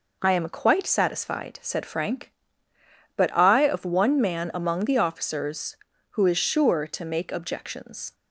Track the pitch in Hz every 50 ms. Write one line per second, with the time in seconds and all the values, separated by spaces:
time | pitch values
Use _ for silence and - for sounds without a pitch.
0 | _ _ _ _ - 190 185 180 165 170 - - - - 285 392 - - - -
1 | 185 160 - - - - - - - - - - - - - - - - - 165
2 | 151 175 254 - - _ _ _ _ _ _ _ _ _ _ _ _ _ _ _
3 | _ _ _ - 185 - - - 180 190 214 254 302 - - 180 - 180 170 180
4 | 196 247 294 285 233 185 170 165 170 175 - 175 170 170 170 180 202 254 269 240
5 | 185 165 - - - - 160 147 143 147 156 - - - - _ _ _ _ _
6 | _ _ _ - 196 180 170 - - - - 302 302 254 175 156 147 151 - -
7 | 170 165 160 160 175 - - 170 170 - - - - - - - - - - -
8 | - - _ _ _ _